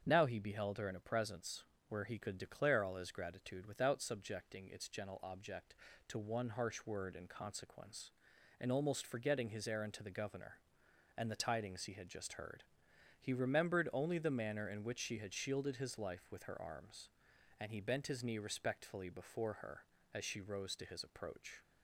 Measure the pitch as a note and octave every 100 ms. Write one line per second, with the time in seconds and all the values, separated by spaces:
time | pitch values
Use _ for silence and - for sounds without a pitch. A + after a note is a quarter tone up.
0 | - D#3+ C#3+ A2+ G#2 G2+ G#2 G2+ G2+ F#2
1 | - A2+ G#2+ F2+ - - - _ _ G#2+
2 | G2+ A2+ - F#2 F#2+ - D3 A#2+ G2 F#2
3 | F2+ - F2 F2+ - F#2 G#2 G#2 C3 C#3
4 | - G#2+ - F#2+ - G2 F#2+ F2+ - -
5 | G2 F#2+ F#2 F#2 G#2 F2+ - - - -
6 | - A2+ G#2 A2+ B2 A2 A#2 - - G2+
7 | F#2 F2+ F2+ - G#2 - - - G2+ -
8 | - _ - - - - B2 C3 D3 C3
9 | - A#2+ C3+ C#3+ A#2 G#2+ G#2 A2 G#2+ -
10 | G#2 F#2 G#2 F#2+ - - _ _ - -
11 | - - A2+ G#2+ - A#2 G#2 F#2 - F#2
12 | F2+ - - - - - - - - -
13 | - - - B2+ B2+ D3 E3+ E3+ D#3 C3
14 | D#3 F3 D#3+ B2+ G#2+ G#2+ G#2 G#2 G#2+ B2
15 | - A2+ G2+ - - C3+ C#3 B2+ C3 -
16 | G2+ F2+ - G2 - - E2 D2 F#2 -
17 | - _ - - - - G#2+ G#2+ G2+ C3+
18 | C#3 C3 A#2+ A2 G#2 - A2+ - - G2+
19 | F#2 F#2 - - A2 G#2 - - - _
20 | _ G#2+ - A2 F#2+ G2+ G2 - - F2
21 | - - F2 - - - - _